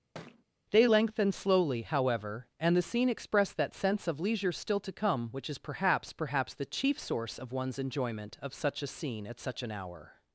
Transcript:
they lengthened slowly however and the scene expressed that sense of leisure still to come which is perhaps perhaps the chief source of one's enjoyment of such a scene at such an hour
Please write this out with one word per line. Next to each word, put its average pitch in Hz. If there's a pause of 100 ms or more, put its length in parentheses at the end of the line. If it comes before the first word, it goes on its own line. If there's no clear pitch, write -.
(720)
they 233
lengthened 214
slowly 165
however 120 (120)
and 170
the 180
scene 240
expressed -
that -
sense 202
of 147
leisure 196
still 202
to 190
come 131
which 131
is 139
perhaps 151
perhaps 135
the 139
chief -
source 113
of 123
one's 127
enjoyment 123
of 135
such -
a 139
scene 110
at 117
such -
an 113
hour 87 (180)